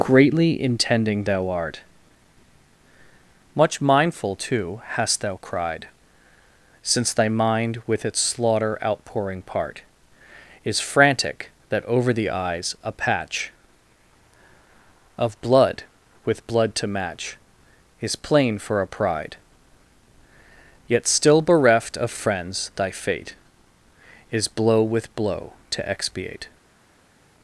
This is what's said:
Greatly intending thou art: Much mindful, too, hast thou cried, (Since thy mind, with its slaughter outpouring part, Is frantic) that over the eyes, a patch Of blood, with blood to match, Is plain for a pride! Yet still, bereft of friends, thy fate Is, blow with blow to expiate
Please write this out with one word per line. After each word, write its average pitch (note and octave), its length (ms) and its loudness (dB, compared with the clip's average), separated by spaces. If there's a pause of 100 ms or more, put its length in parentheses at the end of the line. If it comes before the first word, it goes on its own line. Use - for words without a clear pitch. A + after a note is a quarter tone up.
Greatly D3+ 580 4
intending A2+ 640 0
thou F#2+ 220 0
art: E2+ 340 -4 (1700)
Much D3+ 240 2
mindful, C#3 560 2
too, G#2 460 -4 (140)
hast - 260 -2
thou G2+ 140 -4
cried, E2+ 500 -6 (960)
(Since - 320 -2
thy A2 160 2
mind, A2+ 560 0
with A2 180 -2
its - 160 -4
slaughter A2 640 0
outpouring G2+ 600 -4
part, - 400 -6 (840)
Is A2+ 140 -2
frantic) - 720 2 (180)
that G#2+ 160 -2
over B2 280 0
the A2 180 -2
eyes, F2 520 -4
a A2 80 -6
patch - 600 -4 (1700)
Of A#2+ 200 -2
blood, A#2+ 440 4 (420)
with - 220 -2
blood A2+ 300 2
to A2 100 -4
match, F#2 500 -8 (640)
Is A2 140 -4
plain C3 420 0
for G2+ 240 -2
a F#2 60 -2
pride! E2 480 -4 (1500)
Yet A#2 200 2
still, D#3 360 4
bereft C3 520 4
of A#2 140 -2
friends, F#2+ 680 -4
thy F#2+ 140 -2
fate - 460 -6 (960)
Is, A2 160 -2
blow A2 340 2
with A2 340 -2
blow G2+ 420 -6 (120)
to - 180 -6
expiate - 600 -8 (960)